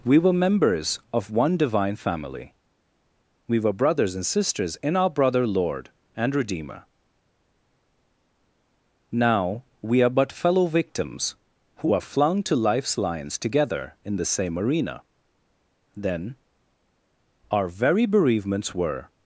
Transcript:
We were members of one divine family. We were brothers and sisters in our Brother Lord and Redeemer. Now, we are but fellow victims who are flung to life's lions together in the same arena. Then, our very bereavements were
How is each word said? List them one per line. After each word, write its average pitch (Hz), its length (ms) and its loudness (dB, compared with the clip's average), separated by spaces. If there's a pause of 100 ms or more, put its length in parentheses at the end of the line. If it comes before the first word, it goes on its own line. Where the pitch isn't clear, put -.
We 131 140 6
were 180 160 6
members 180 640 2 (140)
of 110 160 -2
one 131 280 2
divine 107 380 0
family. 69 600 -8 (920)
We 117 120 2
were 107 140 2
brothers 120 420 2
and 92 100 -6
sisters 107 520 -2
in 151 180 -4
our 185 160 0
Brother 127 340 2
Lord 87 460 -2 (260)
and 123 160 -2
Redeemer. 98 520 -6 (2250)
Now, 117 520 0 (160)
we 120 220 2
are 123 80 6
but 131 220 2
fellow 180 340 2
victims 151 680 -4 (420)
who 156 160 0
are - 80 2
flung 165 420 0
to 170 120 0
life's 113 420 0
lions 82 400 -4
together 110 680 -2
in 101 120 -4
the 87 100 -2
same 90 320 -2
arena. 107 460 -2 (920)
Then, 98 400 -4 (1160)
our 101 160 0
very 135 400 0
bereavements 110 680 2
were 78 380 -4 (140)